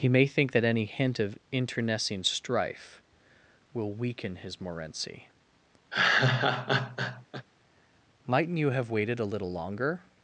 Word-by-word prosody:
He 130 - +4
may 130 +2 +8
think 140 -1 +2
that 115 -1 +5
any 115 -1 +3
hint 125 +4 -1
of 105 0 -2
internecine 115 -6 -1
strife - - -1 0.7
will 105 -4 -4
weaken 115 -5 -6
his 90 -1 -10
morency. 85 -4 -8 3.0
Mightn't 160 +7 +2
you 145 -3 +2
have 125 -2 -1
waited 115 +2 0
a 105 -3 -2
little 95 -4 -4
longer?" 100 - -3
115 Hz, 115 wpm, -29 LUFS, 100-130 Hz, 3.0 s, may